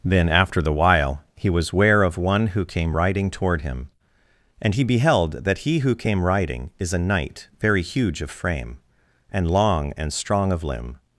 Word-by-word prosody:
Then, 90 -2 +3
after 90 +2 +4
the 80 -1 0
while, 75 -4 +3
he 100 - -2
was 85 -1 -1
ware 105 +2 +6
of 90 -2 0
one 100 +5 +1
who 100 -2 -3
came 80 -3 -3
riding 95 +4 0
toward 90 -4 -2
him, 65 -3 -9 0.7
and 110 -2 +1
he 140 - +1
beheld 115 - +2
that 95 0 0
he 155 +2 0
who 130 -4 +1
came 100 -5 -1
riding 85 -10 -1
is 95 -1 -4
a - - +1
knight 90 -5 -3
very 105 -4 +2
huge 90 +4 -3
of - - -7
frame, 70 -8 -6 0.5
and 90 -4 -1
long 90 -7 +1
and 75 -1 -5
strong 100 -2 0
of 85 -2 -3
limb. 60 -4 -8
90 Hz, 190 wpm, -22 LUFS, 80-100 Hz, 0.7 s, ware